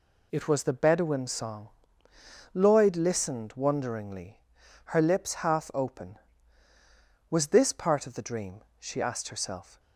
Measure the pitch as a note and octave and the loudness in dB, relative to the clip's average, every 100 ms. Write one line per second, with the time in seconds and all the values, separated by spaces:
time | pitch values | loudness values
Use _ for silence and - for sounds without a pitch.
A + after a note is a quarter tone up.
0 | _ _ _ D#3 - C#3+ - C3 D#3 E3+ | _ _ _ -8 0 0 0 2 4 4
1 | E3 C#3 B2+ - A2+ G#2+ G#2+ _ _ _ | 0 -2 -4 -8 -8 -10 -16 _ _ _
2 | _ _ - - - F#3 G3+ A3 G#3 F3 | _ _ -20 -20 -8 4 6 8 6 4
3 | E3+ F3 - B2 A2 - C#3 C#3+ B2+ A2+ | 0 0 -4 -6 -8 -2 0 0 -4 -6
4 | G#2 F#2+ F#2 - _ _ - - - E3 | -8 -12 -14 -20 _ _ -20 -20 -2 2
5 | D#3+ F#3 - - E3+ D#3 - C3+ C3 - | 2 2 -2 -6 -2 -2 -2 -6 -6 -8
6 | F2+ G#2 _ _ _ _ _ _ _ _ | -18 -18 _ _ _ _ _ _ _ _
7 | _ _ _ E3 D3 G#3 C4+ - F3 C#3+ | _ _ _ -2 4 6 4 -2 0 0
8 | C3+ - - A#2 G2 G2+ _ _ - C3 | -2 -12 -8 -8 -8 -16 _ _ -10 -4
9 | A#2 A#2 - A2 - F#2 - - _ | -4 -4 -10 -10 -8 -10 -14 -20 _